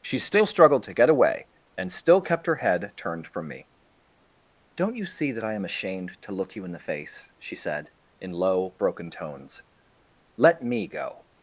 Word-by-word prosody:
She 130 - -3
still 210 +9 +5
struggled 170 -8 +7
to - - -12
get - - +6
away, - - +4 0.3
and 90 0 -5
still 175 +3 +6
kept 170 -1 -2
her 165 -2 +2
head - - -1
turned 85 -1 -7
from - - -9
me. - - -14 1.1
"Don't 195 +7 -1
you 215 -5 -6
see 150 -6 -2
that 115 -2 -6
I 110 0 -3
am 100 - -5
ashamed 95 -1 -6
to 100 - -11
look 95 +2 -6
you 105 -4 -10
in 90 - -9
the 85 - -11
face?" 75 +1 -8
she - - -10
said, - - -5 0.3
in 95 - -9
low, 95 +1 0
broken 85 -2 -3
tones. 70 -2 -11 0.7
"Let 165 0 +5
me 120 -3 -2
go." - - -9
105 Hz, 190 wpm, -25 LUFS, -, 1.1 s, struggled